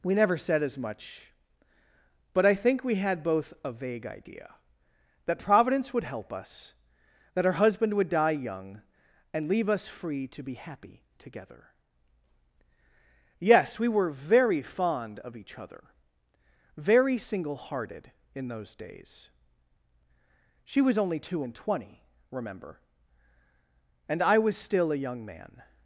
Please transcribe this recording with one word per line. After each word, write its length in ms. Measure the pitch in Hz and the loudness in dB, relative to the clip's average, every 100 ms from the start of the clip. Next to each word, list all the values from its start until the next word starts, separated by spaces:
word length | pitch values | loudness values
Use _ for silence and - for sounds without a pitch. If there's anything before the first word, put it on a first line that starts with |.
We 120 | 180 | 2
never 220 | 202 208 165 | 2 4 2
said 260 | - 156 | 2 2
as 140 | 147 135 | 0 -4
much, 560 | 113 107 - - - _ _ _ _ _ _ _ _ _ _ | -8 -8 -14 -18 -20 _ _ _ _ _ _ _ _ _ _
but 120 | 185 | 4
I 100 | 196 | 4
think 280 | 202 240 262 | 6 2 2
we 120 | 254 | 0
had 260 | 196 196 180 | 0 0 -2
both 320 | 156 160 147 - | 2 0 0 -8
a 80 | 139 | -8
vague 360 | 117 131 120 110 | -6 -8 -6 -8
idea 480 | 101 - - - - _ _ _ _ _ _ - | -12 -14 -16 -18 -20 _ _ _ _ _ _ -4
that 100 | 170 | -4
Providence 560 | - 208 240 269 254 | 6 6 6 2 0
would 120 | 240 | -4
help 280 | 143 127 98 | -4 -8 -8
us, 400 | 95 - - - _ _ _ _ _ _ | -10 -10 -18 -18 _ _ _ _ _ _
that 100 | 180 | 0
her 140 | 180 165 | 0 4
husband 340 | 220 202 220 | 4 4 0
would 160 | 208 180 | 0 2
die 220 | 160 156 | 2 2
young, 500 | 151 120 95 95 104 _ _ _ _ _ | 0 -4 -8 -12 -16 _ _ _ _ _
and 160 | 156 156 | -6 0
leave 220 | 214 208 | 0 2
us 180 | 208 - | -2 -4
free 400 | - 170 143 135 | -10 -6 -6 -6
to 140 | - | -10
be 140 | 135 | -10
happy 480 | 123 - 139 - 98 _ _ | -10 -12 -16 -18 -20 _ _
together. 480 | - 113 95 - - _ _ _ _ _ _ _ _ _ _ _ _ _ _ _ _ _ | -16 -14 -16 -20 -20 _ _ _ _ _ _ _ _ _ _ _ _ _ _ _ _ _
Yes, 400 | 185 226 143 - | 8 8 8 0
we 80 | 233 | 2
were 220 | 214 175 | 2 0
very 520 | 135 147 233 247 160 | -4 4 4 6 0
fond 560 | 123 - 180 139 113 104 | -2 -2 -2 -2 -6 -12
of 180 | 123 117 | -12 -14
each 220 | - - | -16 -16
other, 240 | 95 - - _ _ _ _ _ _ _ _ | -16 -18 -20 _ _ _ _ _ _ _ _
very 440 | - 151 240 269 247 | -6 4 6 6 0
single 360 | - 202 151 | -2 -4 -4
hearted 560 | 139 - 139 101 82 - _ _ | -8 -6 -6 -6 -10 -18 _ _
in 140 | 139 127 | -10 -8
those 280 | 113 101 | -8 -12
days. 540 | - 98 90 - - - _ _ _ _ _ _ _ _ _ _ _ _ _ | -14 -16 -16 -18 -20 -20 _ _ _ _ _ _ _ _ _ _ _ _ _
She 160 | - 269 | -2 2
was 160 | 262 214 | 2 2
only 220 | 190 156 | 0 -2
two 240 | - 175 | -4 -6
and 100 | 127 | -6
twenty, 500 | 117 - 180 95 - _ _ _ | -6 -4 -4 -6 -20 _ _ _
remember, 480 | 131 110 95 73 - _ _ _ _ _ _ _ _ _ _ _ _ - | -8 -8 -10 -14 -18 _ _ _ _ _ _ _ _ _ _ _ _ -8
and 140 | 165 | -2
I 160 | 175 214 | 4 4
was 180 | 220 202 | 4 -2
still 340 | - 190 165 | -2 0 2
a 120 | 147 | 0
young 240 | 135 123 107 | -4 -8 -10
man." 340 | 82 - - - _ | -14 -18 -20 -20 _